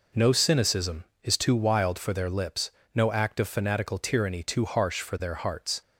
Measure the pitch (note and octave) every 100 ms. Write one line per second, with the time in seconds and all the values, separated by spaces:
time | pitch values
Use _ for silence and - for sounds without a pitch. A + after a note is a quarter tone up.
0 | _ A2 A#2 B2+ - D3+ G#2+ G2 F2 D#2+
1 | - _ - - - A#2+ G#2+ G#2+ F#2 F2+
2 | - F#2+ F2+ F#2+ F2+ - - _ _ A2+
3 | A2 G#2+ G#2+ - G#2 - G2+ G#2 G2+ F#2
4 | - B2 G2 F2+ - - A2+ - F#2+ -
5 | - F#2 F2+ D#2+ G2+ D#2+ - - _